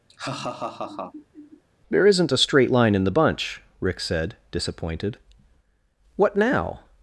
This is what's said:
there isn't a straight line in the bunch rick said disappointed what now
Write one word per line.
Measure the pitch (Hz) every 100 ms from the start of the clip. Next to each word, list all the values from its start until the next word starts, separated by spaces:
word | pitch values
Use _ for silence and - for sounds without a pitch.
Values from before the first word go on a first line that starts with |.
| _ _ - 131 123 117 117 - 104 - 92 - _ - - - _ _ _
there | 160 196
isn't | 180 165
a | 127
straight | - 147 120
line | 123 113 98
in |
the | 95
bunch | 123 147 - - - _ _
rick | 92 87
said | - 85 82 - _
disappointed | - - - 82 82 101 - _ _ _ _ _ _ _ _ _ -
what | 202
now | 202 220 143 85 - _ _